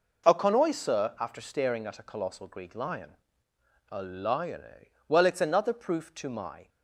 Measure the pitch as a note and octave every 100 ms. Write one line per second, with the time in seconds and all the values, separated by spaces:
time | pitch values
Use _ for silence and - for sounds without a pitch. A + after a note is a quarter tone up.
0 | _ _ E3 E3+ G3+ A3 D#4+ - - A2
1 | A2 - A#2 - - - C3 A#2 G#2+ -
2 | - A2+ F#2+ - F#2+ G2 F2+ G#2+ C#3+ D3
3 | D2+ F2 _ _ _ _ _ _ _ G2+
4 | F#2+ F#2 G2+ C3+ E3+ D#2 A1+ - - _
5 | _ D#3 F3+ F3 D#3+ F3+ G#3 - - E3
6 | D3+ - C#3+ A2 F2 D2+ - _